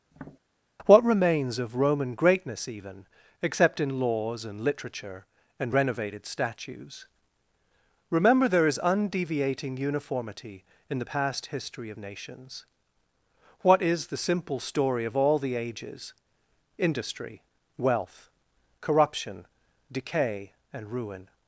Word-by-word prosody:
What 210 +4 +11
remains 165 - +2
of 120 -1 -5
Roman 140 -2 +1
greatness 165 - +2
even, 100 -4 -13 0.4
except - - +3
in 135 -3 -2
laws 115 -2 -2
and 105 -1 -11
literature 105 -8 -5 0.3
and 130 -1 -4
renovated 120 -7 -1
statues? - - -7 1.0
Remember 245 +10 +5
there 170 -5 +4
is 145 - +1
undeviating 165 -8 -1
uniformity 125 - -6 0.2
in 140 -3 -4
the 120 - -5
past 140 +1 -3
history 125 -5 -9
of 105 - -14
nations. 105 +5 -13 1.0
What 185 +1 +7
is 170 -2 0
the - - -7
simple 170 -7 -2
story 130 -3 -1
of 115 - -7
all 145 +2 +4
the 130 -3 -4
ages? 115 -2 -8 0.6
industry, - - -4 0.3
wealth, - - -2 0.5
corruption, 150 - +1 0.5
decay, 125 - -3 0.2
and 105 -1 -11
ruin. 100 -6 -9
130 Hz, 110 wpm, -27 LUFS, 115-155 Hz, 1.0 s, What